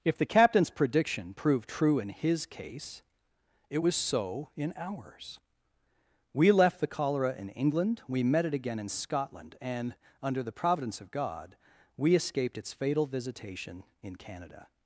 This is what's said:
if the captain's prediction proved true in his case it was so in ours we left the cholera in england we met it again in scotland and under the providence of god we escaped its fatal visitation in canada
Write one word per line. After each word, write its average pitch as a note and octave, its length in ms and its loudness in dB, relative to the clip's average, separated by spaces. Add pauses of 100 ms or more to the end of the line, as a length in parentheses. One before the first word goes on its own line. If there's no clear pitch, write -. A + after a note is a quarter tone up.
if D#3+ 140 2
the D#3 80 2
captain's A3 460 6
prediction B2 640 0
proved C3+ 340 0
true D3+ 320 2
in G2+ 80 -6
his D#3 380 -2
case - 560 -14 (680)
it D3 120 -2
was E3 180 2
so A2 600 -4
in D3 220 -4
ours E3+ 640 -12 (920)
we E3 180 6
left F3+ 300 6
the D3 60 0
cholera C#3 480 0
in G2+ 140 -8
england D#3+ 580 0
we B2+ 160 0
met D3+ 220 4
it D3+ 80 -2
again B2 260 -4
in G2+ 100 -6
scotland C3+ 720 -6
and B2 360 -6 (260)
under C3 220 -2
the A#2 80 -6
providence D3 500 -2
of G2 80 -18
god F2 480 -8 (400)
we D#3 180 4
escaped C3 440 -2
its - 140 -12
fatal D3 340 0
visitation A#2 760 -8 (200)
in F#2 140 -10
canada E2+ 500 -16 (180)